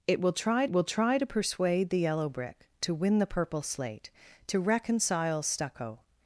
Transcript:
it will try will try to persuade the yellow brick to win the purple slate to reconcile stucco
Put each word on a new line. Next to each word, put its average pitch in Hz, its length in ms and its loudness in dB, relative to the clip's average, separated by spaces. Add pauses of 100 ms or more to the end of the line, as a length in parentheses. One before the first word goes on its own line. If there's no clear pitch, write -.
it 180 120 4
will 180 140 2
try 233 360 0
will 180 140 2
try 233 320 2
to 269 80 0
persuade 185 640 0
the 185 120 2
yellow 156 280 0
brick 127 400 -10 (140)
to 175 120 -2
win 196 260 4
the 202 60 2
purple 160 360 -2
slate 117 480 -8 (380)
to 196 120 2
reconcile 180 840 0
stucco 123 580 -6 (260)